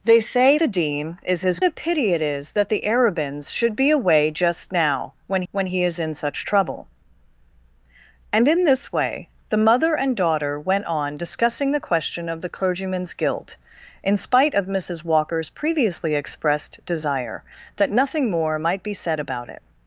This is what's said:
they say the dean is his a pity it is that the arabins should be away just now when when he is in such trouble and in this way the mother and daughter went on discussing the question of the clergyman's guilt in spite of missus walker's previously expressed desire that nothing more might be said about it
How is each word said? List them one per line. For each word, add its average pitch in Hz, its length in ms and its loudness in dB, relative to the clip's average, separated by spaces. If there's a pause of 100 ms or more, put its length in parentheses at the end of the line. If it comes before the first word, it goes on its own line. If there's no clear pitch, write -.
they 226 160 8
say 254 400 4
the 311 100 2
dean 160 560 -2
is 180 160 0
his 180 240 2
a 359 80 2
pity 285 420 0
it 156 80 0
is 147 300 -4
that 208 160 0
the 202 180 -2
arabins 160 640 0
should 226 240 -2
be 269 160 2
away 165 400 4
just 170 400 -2
now 156 440 -2 (120)
when 190 240 -2
when 196 160 -2
he 180 160 -2
is 175 160 0
in 160 160 -2
such - 320 -4
trouble 170 400 0 (1500)
and 226 140 4
in 330 160 4
this 277 300 2
way 127 380 -2 (200)
the 214 80 2
mother 254 380 4
and 269 200 -2
daughter 151 440 0
went 185 240 0
on 147 320 -4
discussing 233 560 0
the 285 160 -4
question 170 400 -2
of 165 120 -4
the 170 140 -8
clergyman's 185 600 -2
guilt - 420 -2 (480)
in 202 120 2
spite 269 380 2
of 185 140 0
missus 185 360 -4
walker's 160 460 0
previously 240 640 0
expressed 147 720 -2
desire 135 560 -4 (360)
that 202 120 2
nothing 262 400 0
more 156 300 0
might 175 240 -2
be 208 100 -6
said 160 240 -2
about 123 320 -6
it - 140 -16 (240)